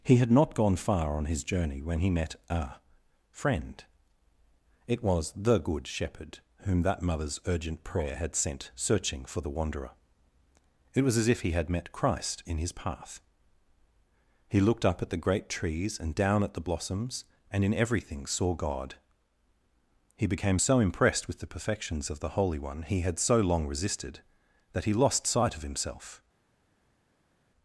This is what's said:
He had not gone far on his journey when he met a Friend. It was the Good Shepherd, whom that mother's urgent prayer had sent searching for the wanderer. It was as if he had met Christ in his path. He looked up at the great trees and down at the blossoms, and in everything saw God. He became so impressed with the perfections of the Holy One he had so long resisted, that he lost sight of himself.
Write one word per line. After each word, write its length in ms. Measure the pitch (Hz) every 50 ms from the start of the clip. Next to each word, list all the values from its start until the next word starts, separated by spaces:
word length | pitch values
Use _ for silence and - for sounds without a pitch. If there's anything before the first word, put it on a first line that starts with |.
| _
He 140 | - 131
had 140 | 120 127 117
not 240 | 117 135 160 156 -
gone 220 | - 110 101 92
far 380 | 85 - - 104 87 80 76 76
on 100 | 76 76
his 180 | 76 85 71 -
journey 380 | - 98 90 85 76 69 67
when 180 | 71 82 85 82
he 100 | 90 98
met 260 | 90 82 80 78 - - _ _
a 260 | 85 85 76 65 - - _ _ - _ _ _ _ _ _ _
Friend. 540 | _ - - 147 123 80 65 64 - - - _ _ _ _ _ _ _ _ _ _ _ _ _ _ _ _ _ _ _ _
It 160 | - 120 - -
was 280 | 101 90 85 80 - -
the 240 | 98 98 120 117 92
Good 260 | 73 - 78 71 67
Shepherd, 540 | - - - 85 76 - - - 76 - - _ _ _ _
whom 200 | - 98 92 87
that 220 | 85 92 - - 90
mother's 360 | 87 82 76 78 73 - - _
urgent 380 | 95 87 82 82 82 80 - _
prayer 320 | - - 98 78 71 67
had 200 | 76 87 78 -
sent 360 | - - 85 69 - - - -
searching 500 | - - - 117 98 - - 78 67 65
for 160 | - - 110
the 80 | 73 76
wanderer. 420 | 69 78 80 78 73 73 65 62 - _ _ _ _ _ _ _ _ _ _ _ _ _ _ _ _ _ _ _ -
It 80 | 131 139
was 140 | 135 110
as 100 | 117 107
if 140 | 117 120 -
he 100 | - 92
had 180 | 82 87 82 85
met 220 | 90 85 - -
Christ 500 | - - - 131 87 - - - - - -
in 100 | - 85
his 140 | 78 82 90
path. 500 | - - - 92 71 - - - - - _ _ _ _ _ _ _ _ _ _ _ _ _ _ _ _ _ _ _ _ _ _ _ _ _ _
He 100 | - 101
looked 260 | 98 110 117 - -
up 160 | 98 87 -
at 100 | 104 -
the 60 | 98
great 320 | 85 - 95 92 104 - -
trees 500 | - - - 85 78 80 92 107 - -
and 160 | - 80 76
down 280 | - 98 98 101 104 101
at 120 | - -
the 60 | -
blossoms, 640 | 80 90 85 82 - - 92 98 117 127 - - - _ _ _ _ _
and 120 | - 101 98
in 100 | 98 110
everything 520 | - 117 - 120 90 - - 80 71 67
saw 300 | - - - 98 90 87
God. 400 | 76 78 76 69 65 67 65 - - _ _ _ _ _ _ _ _ _ _ _ _ _ _ _ _ _ _ _ _ _ _ _
He 100 | - 110
became 320 | 92 92 85 - 98 92
so 220 | 90 - - 131 127
impressed 480 | 110 92 - - 131 110 - - -
with 120 | - - -
the 80 | -
perfections 600 | - - 90 - - 107 - - - 85 76 71 -
of 100 | 78 73
the 160 | - 80 -
Holy 240 | 104 98 92 78 71
One 240 | 71 69 71 78 80
he 180 | - 101 92
had 180 | 82 92 85 -
so 220 | - - 123 117
long 260 | 101 90 87 82 78
resisted, 540 | 71 71 71 92 104 - - - 69 73 - _ _ _ _ _ _ _ _ _ _ -
that 120 | 92 -
he 80 | 110 104
lost 340 | 110 139 120 - - -
sight 300 | - - 123 113 113 -
of 60 | 80 76
himself. 600 | 71 71 - - - 60 60 - - - - _ _ _ _ _ _ _ _ _ _ _ _ _ _ _ _ _ _ _ _ _ _ _ _ _ _ _ _